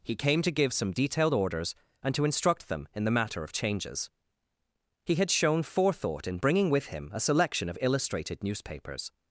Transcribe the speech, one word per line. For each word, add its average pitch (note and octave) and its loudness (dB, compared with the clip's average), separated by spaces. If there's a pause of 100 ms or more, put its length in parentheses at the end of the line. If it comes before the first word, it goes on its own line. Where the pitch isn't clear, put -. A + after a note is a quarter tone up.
He A#2 -4
came D3 2
to F3 0
give C#3 2
some G2 0
detailed D3 2
orders F2 0 (280)
and C3+ 0
to D3 2
instruct D#3+ 0
them D2 -4
in G#2 -2
the A2 2
matter A2+ 0
of D2+ -10
changes. G2+ -4 (960)
He E3+ 2
had F3 2
shown D#3+ 4
forethought D#3+ 0
in F2+ -2
bringing E3+ 4
with C#3 2
him D2 -8
a A2 -4
selection D3 2
of E2+ -6
illustrated B2+ -2
newspapers. D2+ -6 (200)